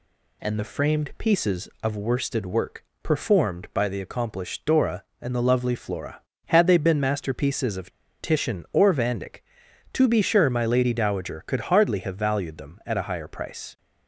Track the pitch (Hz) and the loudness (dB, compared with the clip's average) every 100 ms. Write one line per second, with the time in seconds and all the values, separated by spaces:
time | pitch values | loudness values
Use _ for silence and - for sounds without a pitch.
0 | _ _ _ _ 107 107 107 - 147 151 | _ _ _ _ -4 -4 -4 -2 0 0
1 | 151 - 220 214 107 90 - _ 113 107 | -2 -2 0 2 0 -2 -6 _ -4 -2
2 | 104 123 - 113 95 107 92 - _ _ | -2 -2 -2 -4 -2 -2 -2 -8 _ _
3 | - 143 - 202 110 87 - - 104 98 | -2 -2 4 4 4 -2 -6 -2 -2 -2
4 | 92 123 117 98 92 - - 233 92 90 | -6 -4 -4 -4 -8 -6 2 2 2 -2
5 | _ _ 127 123 120 127 123 127 - 85 | _ _ -6 0 2 2 0 -4 -4 -6
6 | 73 - _ _ - 165 175 175 156 151 | -6 -14 _ _ 2 4 6 4 4 2
7 | 135 139 - 127 139 - 120 95 90 _ | 0 -2 -4 -2 -2 0 -2 -4 -10 _
8 | _ _ - 156 - 95 - - 202 147 | _ _ -2 0 0 -6 -2 4 4 4
9 | 120 117 - - _ _ _ _ _ - | 0 -2 -6 -14 _ _ _ _ _ 2
10 | 262 226 - 208 143 120 117 123 123 113 | 4 4 4 4 4 2 2 2 2 2
11 | 104 101 90 78 - 131 - 190 180 101 | 0 0 -4 -10 -4 -6 2 2 4 0
12 | 104 95 107 107 85 78 71 85 - 107 | -4 -2 0 0 -2 -8 -14 -14 -4 -4
13 | 92 90 78 - - - - - _ _ | -2 -6 -6 -8 -10 -10 -16 -18 _ _